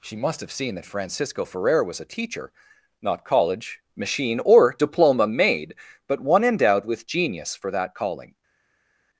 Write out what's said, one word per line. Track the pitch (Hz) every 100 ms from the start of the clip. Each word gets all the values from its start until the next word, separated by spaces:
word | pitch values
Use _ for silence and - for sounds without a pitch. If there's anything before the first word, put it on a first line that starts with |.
She | -
must | 107 139 151
have | -
seen | - 135
that | 92
Francisco | - 101 92 - 143 -
Ferrer | 90 92 107 156
was | 98 82
a | -
teacher, | - 233 - 65 _ _ _ _ _
not | 104 85
college, | - 131 85 101 - - _
machine, | - 104 - 127 117
or | - 226 147 -
diploma | 147 - 156 127 107
made, | 120 196 87 110 - - - _
but | 139
one | 135 185
endowed | 240 220 113 101
with | 104 113
genius | - 131 160 85 73 -
for | 95
that | 92 92
calling. | - 104 76 62 _ _ _ _ _ _ _ _